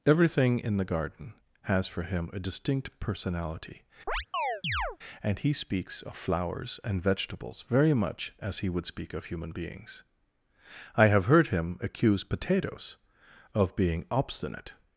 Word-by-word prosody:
Everything 150 -5 +6
in 110 -3 -1
the 95 -2 -2
garden 80 -3 -4 0.3
has 95 0 +1
for 95 - -6
him 85 -2 -4
a 100 - -6
distinct 135 +9 -2
personality, 85 -6 -5 1.4
and 100 -2 -1
he 145 +6 +1
speaks 95 -9 -3
of - - -12
flowers 90 +9 -2
and 95 -6 -2
vegetables 95 -1 -1
very 145 +5 +5
much 105 - -1
as 95 - -2
he 100 - -1
would 90 -1 -3
speak - - -8
of - - -7
human 85 -1 -7
beings. 85 -1 -10 0.9
I 110 - +10
have 100 -3 +6
heard 160 +5 +8
him 85 0 -1
accuse 105 -5 +2
potatoes 185 +1 -2 0.6
of 95 -3 +2
being 85 -3 +1
obstinate. - - -2
95 Hz, 140 wpm, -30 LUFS, 90-125 Hz, 1.4 s, I